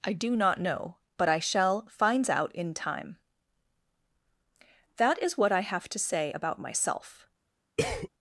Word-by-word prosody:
"I 195 - -1
do 230 +5 -1
not 195 -5 +3
know; 180 -1 -4 0.2
but 175 -2 +3
I 160 0 +4
shall 190 +5 +2
finds 240 +5 +2
out - - +1
in 170 -2 -5
time. - - -6 1.8
That - - +4
is 355 -3 -1
what 205 -3 +4
I 185 -1 +4
have 185 -3 -4
to 220 - -5
say 155 -7 0
about - - -4
myself. - - -3
190 Hz, 145 wpm, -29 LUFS, 175-220 Hz, 1.8 s, I